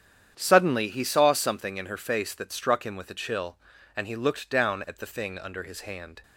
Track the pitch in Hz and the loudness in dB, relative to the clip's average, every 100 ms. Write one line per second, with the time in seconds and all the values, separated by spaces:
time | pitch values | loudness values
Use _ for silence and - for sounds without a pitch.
0 | _ _ _ - - 185 180 120 107 117 | _ _ _ -6 6 8 8 2 0 -2
1 | 123 151 147 143 131 104 101 98 92 101 | 0 6 6 6 0 -2 -6 -6 -8 -8
2 | - 113 98 - 101 - - 120 113 98 | -2 0 -2 -8 -8 -4 0 0 0 -10
3 | 90 95 - 107 87 - _ - - - | -12 -10 -4 -4 -4 -10 _ -20 -10 -8
4 | 104 113 131 - - 131 117 98 98 - | -6 0 -2 -2 0 2 2 0 -6 -10
5 | - - 104 92 95 92 90 92 - 92 | -10 -6 -6 -8 -10 -10 -10 -12 -10 -12
6 | 85 80 - | -12 -18 -20